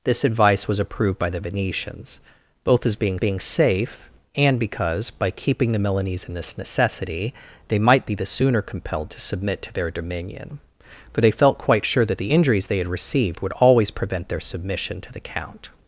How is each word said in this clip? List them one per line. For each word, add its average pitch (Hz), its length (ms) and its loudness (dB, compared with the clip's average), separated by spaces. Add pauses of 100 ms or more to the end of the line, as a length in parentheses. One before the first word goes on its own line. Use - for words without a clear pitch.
This 123 200 2
advice 110 440 2
was 101 120 0
approved 98 400 -2
by 87 100 -2
the 87 100 -6
Venetians, 92 800 -8 (440)
both 123 240 2
as 107 80 0
being 95 240 -2
being 95 240 -2
safe, - 720 0 (260)
and 139 220 4
because, 98 500 -2
by 95 220 -2
keeping 123 400 0
the 110 80 0
Milanese 95 460 -2
in - 100 -10
this - 240 -6
necessity, 104 760 -2 (360)
they 104 100 2
might 120 260 4
be 110 80 -4
the 98 140 -4
sooner 127 340 2
compelled - 500 -6
to - 100 -10
submit 95 420 -2
to - 100 -16
their 87 160 -2
dominion; 87 680 -8 (520)
for - 120 0
they 113 80 8
felt 139 260 4
quite 110 300 2
sure 120 180 2
that 101 140 -4
the 101 140 -2
injuries 135 360 4
they 101 120 -2
had 87 100 -2
received 90 540 0
would 95 180 -4
always 123 320 6
prevent 98 360 -6
their 82 120 -4
submission 92 600 -6
to - 100 -18
the - 80 -12
count. - 480 -12 (180)